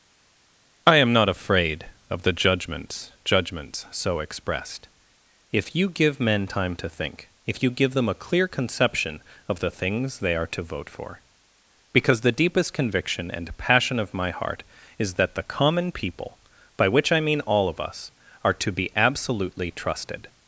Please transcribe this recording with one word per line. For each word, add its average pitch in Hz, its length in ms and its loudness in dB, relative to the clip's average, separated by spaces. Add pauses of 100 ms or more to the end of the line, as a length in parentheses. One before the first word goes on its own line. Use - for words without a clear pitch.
(840)
I 165 120 8
am 120 160 6
not 110 160 8
afraid 85 580 2 (240)
of 90 120 -4
the 92 100 4
judgments - 800 0 (120)
judgments 87 680 -2
so 87 280 -4
expressed, - 720 -8 (640)
if 107 240 -2
you 190 120 2
give 151 300 0
men 107 300 0
time 90 300 -2
to 85 120 -8
think, - 400 -10 (160)
if - 180 -4
you 131 60 2
give 131 240 0
them 123 160 0
a 92 120 -4
clear 180 260 0
conception - 760 -2 (260)
of 98 120 -2
the 90 100 0
things 110 520 -4
they 87 180 0
are 82 100 -2
to - 160 -6
vote 78 260 -10
for; - 320 -12 (680)
because 123 300 4
the 120 180 2
deepest 170 340 0
conviction 95 560 -2
and 85 280 -8
passion 123 420 2
of 104 140 -4
my 90 180 -2
heart - 320 -6 (340)
is 98 180 -2
that - 200 2
the - 80 -4
common 170 480 0
people, - 480 -8 (380)
by 101 100 4
which 123 240 4
I 160 80 4
mean 151 220 0
all 104 260 2
of 80 140 -4
us, - 320 -10 (320)
are 98 80 4
to - 180 -2
be 92 240 -2
absolutely 107 760 0
trusted. - 580 -8 (180)